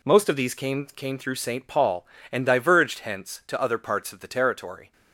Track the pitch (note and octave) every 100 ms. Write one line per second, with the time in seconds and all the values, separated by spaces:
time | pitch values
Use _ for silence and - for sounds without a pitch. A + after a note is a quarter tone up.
0 | C3+ G3 G3+ C#3+ B2+ - C3+ C3+ C#3+ -
1 | C3+ C3+ - C3 - A#2+ - D#3 B2 F2+
2 | _ - - B2 C3 B2+ C3+ F3 D3 -
3 | A2+ G2 - - - - B2+ A2+ - G2+
4 | - G2+ - B2+ B2+ G#2 F2+ F#2 - _
5 | _